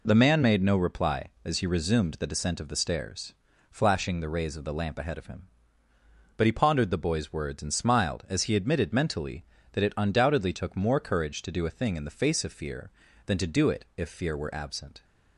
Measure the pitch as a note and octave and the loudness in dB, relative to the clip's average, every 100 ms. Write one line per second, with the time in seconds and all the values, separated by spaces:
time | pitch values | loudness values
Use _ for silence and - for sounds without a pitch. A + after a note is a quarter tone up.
0 | A2 G#2+ C3 D#3 B2 G#2 G2 G2 F2 - | 6 6 8 6 4 4 4 4 2 0
1 | D#2+ C#2 - _ - E2 F#2 F2 D#2 A#2+ | -2 -2 -8 _ -6 -4 0 0 2 2
2 | E2+ - D2+ - F#2 E2+ D2 D2 - E2 | 2 -2 -6 -4 -4 -4 -6 -4 -2 -4
3 | A1 - - _ _ _ _ - A2 F#2 | -6 -12 -16 _ _ _ _ 0 2 2
4 | - F2 D#2+ E2 D#2+ D2+ D2 D2+ E2 D2+ | -2 -4 -2 -2 -4 -6 -6 -4 -4 -6
5 | D#2+ D2+ - - F#2 _ _ _ _ _ | -8 -8 -12 -18 -18 _ _ _ _ _
6 | _ - _ - A2+ A2 D3+ D3 G#2 F2 | _ -20 _ 2 2 4 2 4 2 0
7 | E2+ D#2+ D2 D#2+ D2 C#2+ D2+ - A#2 A#2+ | 0 -2 -2 -6 -6 -6 -6 -2 2 4
8 | E2+ A#1+ - F#2+ - G#2 G2+ D#3 F2 A#2+ | 2 -4 -6 -4 0 0 2 0 0 0
9 | D#3 - C#2+ C2 - _ _ - G2+ - | 0 -4 -6 -8 -16 _ _ -2 -2 0
10 | G2+ G#2 C3 C#3+ F#2 E2 E2+ - G#2 C#3+ | 2 4 4 2 0 -4 -6 -2 0 0
11 | - F2+ D#2 D2 - E2+ E2 - B2 E2 | 0 -2 -2 -6 -6 -4 -4 -4 -4 -4
12 | D2+ - C#3 E3 E2+ - D2 C2 - _ | -6 -2 -2 0 -6 -8 -10 -10 -12 _
13 | _ _ - F#2+ F2 C#3 D3 D2+ - - | _ _ -4 -2 0 2 2 0 -8 -8
14 | E2+ - E2+ D2 D2 D2+ C#2+ - C#2 - | -8 -4 -4 -4 -6 -6 -8 -10 -14 -20
15 | _ _ _ | _ _ _